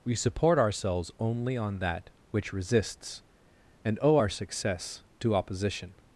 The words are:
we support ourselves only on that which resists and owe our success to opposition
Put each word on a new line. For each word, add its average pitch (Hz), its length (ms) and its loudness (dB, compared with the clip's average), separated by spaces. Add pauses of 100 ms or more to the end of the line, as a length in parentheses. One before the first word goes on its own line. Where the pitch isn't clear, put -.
we 123 120 0
support 156 440 2
ourselves 98 600 0
only 120 360 -2
on 104 240 -4
that 87 300 -4 (220)
which 104 200 -2
resists - 720 -2 (600)
and 107 180 0
owe 151 160 6
our 113 140 4
success - 760 -6 (160)
to 110 160 2
opposition 92 600 -2 (200)